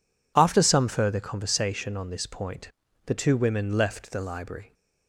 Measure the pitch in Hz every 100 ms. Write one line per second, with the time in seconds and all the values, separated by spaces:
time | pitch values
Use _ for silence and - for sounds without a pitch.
0 | _ _ _ - 165 - - 147 123 -
1 | 104 101 - 104 101 - 104 101 - 98
2 | 90 87 - - 92 - - _ _ _
3 | - 110 151 131 120 107 101 104 104 -
4 | - 98 92 87 87 87 - _ _ _